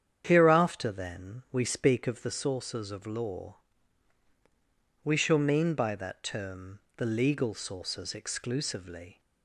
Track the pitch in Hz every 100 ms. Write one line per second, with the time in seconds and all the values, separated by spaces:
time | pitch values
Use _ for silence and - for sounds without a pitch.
0 | _ _ - 175 160 160 175 - 117 98
1 | 90 87 92 120 _ 127 120 - 143 123
2 | - 113 120 - 143 131 - 117 101 101
3 | 104 113 113 90 90 98 _ _ _ _
4 | _ _ _ _ _ _ _ _ _ _
5 | 147 151 - 156 143 147 170 143 113 101
6 | 95 - - 113 98 92 92 98 _ -
7 | 120 110 135 143 120 98 - 92 - -
8 | 87 110 - - 120 127 151 104 92 85
9 | 90 - _ _